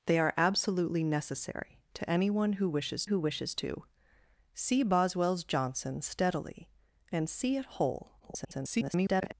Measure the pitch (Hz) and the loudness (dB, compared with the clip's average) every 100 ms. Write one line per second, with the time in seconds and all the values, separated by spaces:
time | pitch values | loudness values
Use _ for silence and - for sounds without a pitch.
0 | - 165 156 - 175 196 - 180 170 170 | 4 4 4 4 2 4 0 0 2 2
1 | 160 151 - 139 - - - - _ - | 2 2 0 -8 -6 -8 -10 -16 _ -8
2 | - 170 196 208 208 196 190 147 143 - | 0 2 2 2 0 0 0 0 -2 -6
3 | - 202 151 143 - - - - - _ | 0 0 0 -2 -6 -4 -4 -6 -10 _
4 | _ _ _ _ _ - - 254 226 180 | _ _ _ _ _ -10 0 2 4 4
5 | 185 180 175 185 - 147 127 127 - 135 | 4 2 2 0 0 0 0 -4 -6 -6
6 | - - 180 165 - - - _ _ _ | -8 0 0 0 -6 -14 -20 _ _ _
7 | _ 170 160 - 254 269 269 - 143 - | _ -2 -2 -2 -2 -2 -4 -2 -2 -2
8 | - - - - - 135 135 - 139 175 | -10 -20 -16 -12 -10 -8 -2 -2 0 0
9 | 190 190 - | 2 0 0